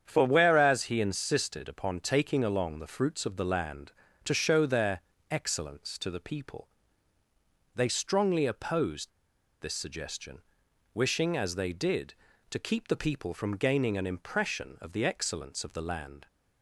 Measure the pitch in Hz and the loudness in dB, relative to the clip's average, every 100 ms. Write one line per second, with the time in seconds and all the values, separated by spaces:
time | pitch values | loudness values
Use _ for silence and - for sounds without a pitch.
0 | - - 127 151 170 156 143 131 - 117 | 2 4 6 6 8 8 6 4 0 0
1 | 101 92 - 147 - - 62 71 95 90 | 0 -2 0 0 0 -6 -10 -6 -4 -4
2 | - 139 151 143 113 98 87 78 78 - | 0 0 2 2 2 2 0 -4 -10 -2
3 | 139 - - 95 90 90 80 71 69 _ | -2 0 -6 -2 0 0 0 -6 -12 _
4 | _ _ - 110 - 156 151 123 104 92 | _ _ -2 0 4 4 4 4 2 0
5 | _ _ _ 156 - - 73 73 - - | _ _ _ -6 -4 -4 -6 -10 -12 -8
6 | 95 87 - 151 135 - - _ _ _ | -6 -6 -6 -8 -8 -16 -16 _ _ _
7 | _ _ _ _ _ _ _ - 123 - | _ _ _ _ _ _ _ 0 0 0
8 | - 196 202 165 139 - - 165 110 73 | 2 2 4 4 2 0 -2 0 0 -2
9 | - _ _ _ _ _ - - 82 80 | -10 _ _ _ _ _ -8 -6 -6 -8
10 | 71 - 73 69 _ _ _ _ _ 104 | -8 -10 -12 -16 _ _ _ _ _ 0
11 | 127 - 165 165 95 90 92 87 170 143 | 0 2 0 0 -2 -2 -2 0 -2 -2
12 | 69 - _ _ _ - - 226 - 165 | -6 -18 _ _ _ -8 -2 -2 0 -2
13 | 160 139 87 82 104 101 131 139 123 101 | 0 -2 -6 -4 -4 0 2 2 2 0
14 | 95 92 - 208 208 - 65 67 82 101 | -2 -4 -4 -2 -2 -4 -8 -14 -8 -2
15 | 139 - - 82 67 - 76 87 82 82 | -2 -2 -4 -4 -8 -10 -8 -8 -6 -6
16 | 69 71 - _ _ _ | -8 -16 -20 _ _ _